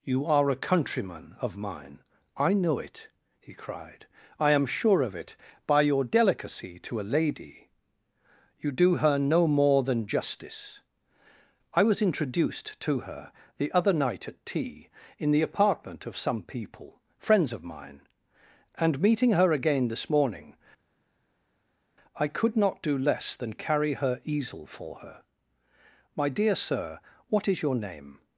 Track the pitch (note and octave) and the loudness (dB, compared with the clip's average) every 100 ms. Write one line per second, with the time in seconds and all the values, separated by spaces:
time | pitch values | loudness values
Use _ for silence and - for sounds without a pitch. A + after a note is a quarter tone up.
0 | - C3 D#3 D3 C#3+ C3 - F#3 C3 - | 0 -2 2 2 4 0 2 2 2 -4
1 | F#2+ E2 D#2 - A#2+ F2+ G#2 D#2+ C#2 C#2+ | -6 -10 -16 -6 -6 -4 -8 -8 -12 -20
2 | _ _ _ - D3 G3+ F3 C3 - - | _ _ _ -2 2 2 2 0 -4 -14
3 | - _ _ _ - - - E2+ D#2 - | -20 _ _ _ -20 -14 -12 -10 -12 -18
4 | - _ - - D3 D3 C3+ - A3+ F#3 | -20 _ -20 -2 2 4 2 0 2 4
5 | A#2+ F#2 E2 - - _ - D3 D3 C#3 | 2 -4 -12 -16 -20 _ 2 4 4 2
6 | B2+ A3+ A3 C#3+ - - F#2 F2 - A2+ | 2 4 4 2 -6 -10 -12 -14 -6 -6
7 | G2+ C#3+ D#3+ - D2+ - _ _ _ _ | 0 0 0 -4 -14 -18 _ _ _ _
8 | _ _ _ _ _ _ D3 C3 F3+ C#3+ | _ _ _ _ _ _ -6 2 2 4
9 | D3+ C#3+ C#3 E3 E3 C#3+ C#3+ C#3 B2+ A#2+ | 2 2 2 4 4 4 6 4 2 -2
10 | G#2 C#3 - - - - - - _ _ | 0 -2 -2 -10 -12 -14 -16 -20 _ _
11 | _ _ _ _ _ _ _ - A3 G3+ | _ _ _ _ _ _ _ 2 4 4
12 | G3+ - C3+ E3+ D3 - - - - C3+ | 0 0 -2 0 0 -2 -14 -6 -2 -2
13 | - D2 D2+ _ - _ C#3+ F#3 F#3+ E3 | -4 -12 -14 _ -20 _ 0 2 2 2
14 | C3+ F#2 - - - E3+ E2+ D2+ - - | 0 -2 -10 -12 -8 -6 -6 -8 -20 -20
15 | - _ D3+ D3 D#3 - G#3 E3+ - - | -20 _ 0 2 0 2 2 2 -8 -10
16 | A#2+ - - A2+ - B2 G#2 - C#2+ _ | -10 -6 -4 -4 -6 -10 -10 -14 -18 _
17 | _ _ - G#3+ D3+ F#2 E2+ D2+ C#2+ D2 | _ _ 2 2 2 -4 -10 -12 -14 -18
18 | _ _ _ _ _ _ _ - E3 C#3 | _ _ _ _ _ _ _ -2 -2 2
19 | G3+ A3+ B3 F3 F3+ D#3 D#3 C#3+ B2 A2 | 2 4 2 4 4 4 2 2 0 -2
20 | - D3+ C3+ D#2+ D2+ - _ _ _ _ | 0 2 2 -4 -16 -20 _ _ _ _
21 | _ _ _ _ _ _ _ _ _ _ | _ _ _ _ _ _ _ _ _ _
22 | _ - D3+ - A3+ A3 G3+ - D#3 C#3 | _ -4 -4 0 0 2 2 0 -2 0
23 | C#3 - - - A2+ G#2+ - D3+ D3+ B2+ | 0 0 -4 -6 -8 -6 -2 0 0 0
24 | C3+ B2+ - D3 B2 F2+ D2+ - E2 - | -2 -2 -4 -4 -4 -10 -14 -12 -12 -12
25 | - - _ _ _ _ _ _ _ _ | -16 -20 _ _ _ _ _ _ _ _
26 | _ - D3 C3+ G#3+ F#3+ - A#2+ E2 D#2+ | _ -4 -2 0 0 0 -2 -2 -4 -10
27 | - _ _ G#3 - F#3+ D3 B2+ G#2 D#2 | -18 _ _ 0 0 0 0 0 -2 -10
28 | C#2+ C#2 _ | -16 -20 _